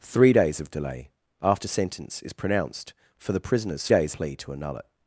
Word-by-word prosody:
Three 130 +2 +7
days 75 -9 +4
of 75 - -10
delay, 70 -3 -8 0.3
after 95 -1 +2
sentence 90 -2 -4
is - - -11
pronounced, 95 -7 -3 0.2
for - - -5
the - - 0
prisoner's 105 - -2
days 75 - +4
plea 75 -5 -6
to 70 - -11
annul 70 0 -7
it. - - -14
75 Hz, 190 wpm, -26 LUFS, 70-100 Hz, 0.3 s, Three